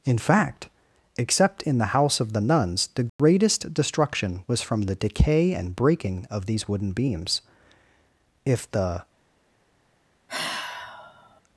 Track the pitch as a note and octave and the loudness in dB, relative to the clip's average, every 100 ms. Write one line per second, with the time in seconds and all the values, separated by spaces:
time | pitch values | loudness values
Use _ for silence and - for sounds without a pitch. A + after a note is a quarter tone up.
0 | - A#2 - G3 C#3+ - - _ _ _ | 2 0 4 2 2 -6 -20 _ _ _
1 | _ - A#2+ - F#3+ - D#3 B2+ G#2+ C3+ | _ -6 -2 2 2 2 -2 0 2 2
2 | C#3+ - A2+ G#2+ G#2+ D#3+ F#2 F2+ - - | 2 2 -2 0 2 2 2 -2 -4 -4
3 | A#2+ - D3+ F#3 G#3+ - F3 D#3+ D3 - | -4 2 4 6 2 0 -2 -2 -2 0
4 | D3 - G2 F2+ - A#2+ - A2 G2 F#2+ | -2 -2 -4 -6 -4 -4 -2 -2 0 -2
5 | G#2 - D3+ D#3 F3+ F2+ F2 F2+ C3 E3 | -4 2 4 4 2 0 -6 2 2 2
6 | G2 F#2 - G#2+ F#2+ A2 - G2+ G2+ F#2+ | -2 -6 -6 -6 -2 -4 -2 -4 -2 -2
7 | C3+ F2 D#2+ - _ _ _ _ _ _ | -2 -4 -4 -6 _ _ _ _ _ _
8 | _ _ _ _ C#3 B2 - A2 F#2 E2+ | _ _ _ _ -2 -2 0 -2 -2 -4
9 | - _ _ _ _ _ _ _ _ _ | -10 _ _ _ _ _ _ _ _ _
10 | _ _ _ - - - - - - - | _ _ _ -8 -6 -8 -10 -12 -16 -18
11 | - - - _ _ | -20 -20 -20 _ _